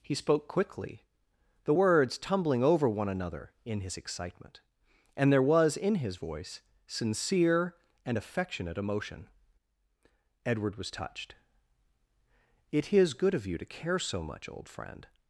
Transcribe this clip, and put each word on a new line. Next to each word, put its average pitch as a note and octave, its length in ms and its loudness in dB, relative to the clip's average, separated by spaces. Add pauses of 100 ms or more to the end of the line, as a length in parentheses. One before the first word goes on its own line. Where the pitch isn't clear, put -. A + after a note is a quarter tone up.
He - 140 -4
spoke D3 320 2
quickly, - 580 -4 (600)
the D3+ 80 2
words E3 460 4
tumbling D#3 460 2
over D3 240 6
one G#2 200 0
another F2+ 440 -6 (120)
in G#2+ 180 -4
his F#2 160 -8
excitement, - 640 -12 (560)
and C#3 160 4
there C3+ 100 6
was D#3 340 4
in G#3 200 0
his G#2+ 200 -4
voice D#2 480 -10 (240)
sincere E3+ 880 0 (300)
and A#2+ 120 0
affectionate G2 600 -6
emotion. G2+ 520 -6 (1120)
Edward G#2+ 320 -2
was F#2 140 -10
touched. - 440 -10 (1400)
"It D3 220 -2
is F#3 220 4
good F#3 200 0
of A#2 120 -4
you E2+ 120 -4
to - 80 -8
care F3 320 -4
so F#2+ 240 -4
much, - 260 -10
old - 200 -14
friend." - 400 -14 (220)